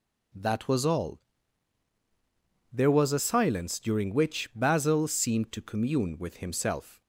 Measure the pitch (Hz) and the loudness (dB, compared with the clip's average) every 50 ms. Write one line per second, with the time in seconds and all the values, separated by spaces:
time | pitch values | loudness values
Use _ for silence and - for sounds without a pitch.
0 | _ _ _ _ _ _ - 98 98 110 110 113 - - 131 127 131 156 165 143 | _ _ _ _ _ _ -18 -4 -2 -2 -2 -2 0 0 0 2 2 2 0 0
1 | 90 73 69 - _ _ _ _ _ _ _ _ _ _ _ _ _ _ _ _ | -2 -4 -8 -12 _ _ _ _ _ _ _ _ _ _ _ _ _ _ _ _
2 | _ _ _ _ _ _ _ _ _ _ _ _ _ _ 120 120 131 143 143 147 | _ _ _ _ _ _ _ _ _ _ _ _ _ _ -2 2 4 4 6 6
3 | 147 131 143 139 - - - 240 226 170 107 90 87 90 - - - 113 107 107 | 4 4 0 -2 -2 0 2 2 2 2 0 -2 -4 -6 -8 -6 -2 0 0 0
4 | 101 98 98 139 156 156 - - - - _ 110 123 139 160 160 135 151 156 151 | 0 0 0 0 0 0 -2 -8 -10 -10 _ 0 2 2 2 2 2 2 2 2
5 | 156 147 - - - 123 113 113 110 - - 107 - - - 107 117 131 160 139 | 0 -2 -2 -2 0 0 0 0 0 -2 -6 -12 -10 -6 -4 -2 -2 0 0 0
6 | 101 87 78 80 90 82 - - 101 90 87 - - 113 87 69 - - - _ | 0 -2 -4 -6 -8 -8 -8 -8 -8 -6 -6 -2 -2 -2 -2 -2 -6 -14 -20 _
7 | _ | _